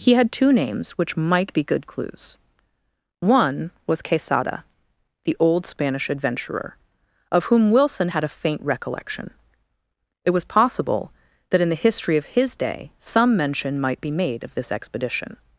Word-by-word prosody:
He 245 Hz, -1 st, +7 dB
had 245 Hz, -2 st, +4 dB
two 270 Hz, +1 st, +4 dB
names 245 Hz, -4 st, 0 dB
which 175 Hz, -2 st, -1 dB
might 180 Hz, +4 st, +1 dB
be 155 Hz, -, +2 dB
good -, -, -2 dB
clues. -, -, -6 dB, 0.8 s
One 180 Hz, -, +3 dB, 0.2 s
was 160 Hz, -, 0 dB
"Quesada," 165 Hz, -3 st, -1 dB, 0.6 s
the -, -, -1 dB
old 165 Hz, +2 st, +3 dB
Spanish 135 Hz, -2 st, -2 dB
adventurer, 140 Hz, -3 st, -4 dB, 0.5 s
of 175 Hz, +1 st, +4 dB
whom 230 Hz, -3 st, +5 dB
Wilson 240 Hz, -7 st, +4 dB
had 155 Hz, -4 st, -2 dB
a 150 Hz, -, -5 dB
faint 155 Hz, -2 st, -2 dB
recollection. 145 Hz, -3 st, -5 dB, 0.9 s
It -, -, +2 dB
was 180 Hz, +2 st, -1 dB
possible 250 Hz, -, +2 dB, 0.4 s
that 185 Hz, -, +4 dB
in 175 Hz, -, +3 dB
the 165 Hz, -1 st, -2 dB
history 205 Hz, -8 st, +3 dB
of 150 Hz, -, 0 dB
his 255 Hz, -1 st, +1 dB
day -, -, -5 dB
some 230 Hz, 0 st, +3 dB
mention 140 Hz, -4 st, -1 dB
might 130 Hz, -2 st, -1 dB
be 155 Hz, +4 st, -3 dB
made 120 Hz, -, -2 dB
of -, -, -17 dB
this -, -, -6 dB
expedition. -, -, -5 dB
175 Hz, 160 wpm, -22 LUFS, 150-225 Hz, 0.9 s, He